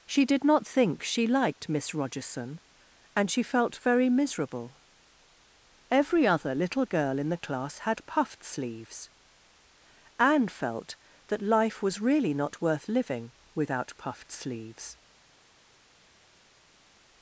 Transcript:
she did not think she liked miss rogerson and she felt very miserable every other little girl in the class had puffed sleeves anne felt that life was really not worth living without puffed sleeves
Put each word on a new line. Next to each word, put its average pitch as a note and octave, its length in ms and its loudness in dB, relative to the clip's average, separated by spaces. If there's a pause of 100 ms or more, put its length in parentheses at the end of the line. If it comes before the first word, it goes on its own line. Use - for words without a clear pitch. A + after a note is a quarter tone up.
she C#4 200 4
did C#4 180 2
not D4 240 4
think A3+ 360 2
she A#3 240 0
liked A#3+ 420 0
miss D3 240 0
rogerson C#3 640 -6 (560)
and G3+ 140 2
she B3 140 0
felt A#3+ 340 0
very B3 320 4
miserable D3 680 -2 (1120)
every C#4+ 340 4
other D#3+ 300 2
little F3+ 320 0
girl C#3 320 0
in D3 100 -2
the E3+ 80 -2
class C#3 420 -6
had - 280 -4
puffed - 360 -2
sleeves A#2 680 -8 (1040)
anne C4 300 4
felt - 480 -6 (320)
that G#3 160 -4
life A3 400 2
was G3 180 -2
really B3 320 2
not C#3+ 280 -4
worth D#3+ 260 0
living C3 440 -2 (220)
without C#3+ 420 -2
puffed - 360 -10
sleeves A2+ 680 -8 (2250)